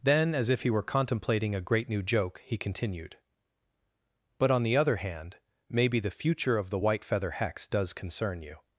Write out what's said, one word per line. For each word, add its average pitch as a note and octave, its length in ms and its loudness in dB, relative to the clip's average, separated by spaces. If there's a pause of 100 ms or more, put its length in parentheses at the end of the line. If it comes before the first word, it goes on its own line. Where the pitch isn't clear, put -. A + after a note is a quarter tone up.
Then D#3 300 4
as B2 160 0
if B2+ 140 2
he B2+ 60 2
were G#2+ 140 2
contemplating A2 680 0
a F#2+ 80 -2
great A2+ 280 0
new G#2 120 0
joke G2 420 0
he - 140 -4
continued. F#2 600 -6 (1200)
"But B2+ 120 4
on B2 120 4
the A2+ 120 2
other C#3+ 200 4
hand, E2+ 400 -8 (340)
maybe A#2+ 300 2
the G2+ 180 -4
future C#3+ 400 0
of F#2+ 140 -4
the G2 80 -2
white G#2+ 260 0
feather F#2+ 280 -2
hex - 360 -4
does G2+ 240 0
concern F2+ 500 -4
you." D#2 180 -16 (180)